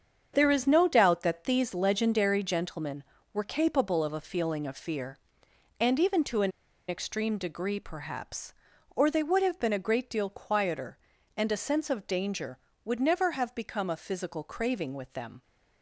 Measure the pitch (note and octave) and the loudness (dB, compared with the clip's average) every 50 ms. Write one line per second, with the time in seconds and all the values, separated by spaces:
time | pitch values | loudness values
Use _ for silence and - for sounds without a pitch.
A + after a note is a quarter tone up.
0 | _ _ _ _ _ _ - C#4 D4 C#4+ C#4+ C4+ C4+ C#4 C#4+ D#4+ F4+ E4 - A#3+ | _ _ _ _ _ _ 2 4 4 4 4 2 4 4 6 6 6 6 6 6
1 | G3+ F3+ F3 - - E3+ E3 - _ - B3+ B3+ B3+ A#3+ - F3+ F#3+ G3 G3+ G3+ | 8 8 6 4 2 -2 -2 0 _ 0 0 0 0 0 -2 0 2 2 2 2
2 | A#3 A3+ G#3+ A3 G3+ G3 G3+ G3+ G3+ F#3 F#3 E3 F3 - - D#3+ D#3 D3 C#3 D3 | 2 2 2 2 2 2 2 0 0 0 -2 -2 -2 -4 -4 -6 -4 -4 -6 -6
3 | - _ _ _ _ _ _ G3+ G#3 - - D4 D#4+ D#4+ - C#4+ A3 F#3+ F#3 D#3+ | -10 _ _ _ _ _ _ -6 -6 -4 0 0 0 2 2 2 0 2 0 0
4 | D#3 D3 D3+ D#3 - - - F3 E3 E3 D#3+ D3+ D3 C3+ C3 - - E3+ D#3 C#3+ | 0 0 -2 -6 -8 -4 -2 -2 0 0 -2 -2 -4 -6 -8 -8 -6 -6 -4 -4
5 | B2+ C3 C3+ _ _ _ _ _ _ _ _ _ _ _ _ _ A3+ B3 C4 C4 | -6 -8 -10 _ _ _ _ _ _ _ _ _ _ _ _ _ 0 2 4 4
6 | E4+ G4 - F4 C#4+ - - G#3 G3+ F#3+ - _ _ _ _ _ _ - F3 - | 2 2 2 2 0 0 0 0 0 0 -2 _ _ _ _ _ _ -8 -8 -6
7 | - - - G#3+ G#3+ A3 G#3+ G3 F#3+ E3+ D3+ - F3+ G3+ G#3 G3+ G3+ - - D3 | -8 -8 -4 -4 -2 -2 -2 -2 -4 -6 -6 -4 -4 -4 -4 -4 -6 -8 -10 -10
8 | C#3+ D#3 C#3 - - _ - - - - _ _ _ _ _ _ _ _ - - | -8 -8 -8 -8 -10 _ -12 -12 -12 -14 _ _ _ _ _ _ _ _ 0 2
9 | C#4+ D4+ C#4+ D#4+ D#4 D4 F4+ F#4+ F#4+ F#4 E4 - - A3 G#3 G3 F3+ G#3+ A3 B3 | 2 4 4 0 0 2 2 2 2 2 0 0 0 0 0 0 0 0 0 0
10 | B3 _ - G#3+ G3+ G3 - - - - G#3 G#3 G3+ F3+ D#3+ - C3 A#2 - _ | 0 _ -4 -2 -2 -4 -6 -12 -4 -2 0 0 2 0 -2 -4 -6 -10 -12 _
11 | _ _ _ _ _ _ _ - G#3+ G#3+ G#3+ G3 - - C#4+ D#4 D#4 - C4+ G#3 | _ _ _ _ _ _ _ -4 -2 -2 -2 -4 0 0 0 0 0 0 -4 -4
12 | - - F#3+ F3+ F#3+ G3+ G3 - D#3 A#2+ B2+ _ _ _ _ _ _ G#3+ A#3+ A3+ | -2 -4 -2 -2 -2 -2 -4 -4 -6 -8 -8 _ _ _ _ _ _ -4 -2 2
13 | C4 D4+ F4 F4+ F#4+ F4+ C#4+ C#4 B3+ A3+ _ A#3+ A3 - - A3 F#3+ F#3 E3 - | 2 2 2 2 2 0 0 -2 -4 -4 _ -8 -8 -4 -4 -4 -2 -2 -4 -6
14 | - - F#3+ F3+ G3 E3 - D#3+ D3 - - - A3+ B3 C4 G3+ E3 C3 C3+ C#3 | -4 -6 -6 -4 -4 -6 -6 -8 -8 -8 -6 -4 -2 -2 -2 -2 -4 -6 -6 -8
15 | B2+ _ _ C3+ A#2+ A2+ - B2+ _ _ _ _ _ _ _ _ | -10 _ _ -10 -10 -10 -14 -18 _ _ _ _ _ _ _ _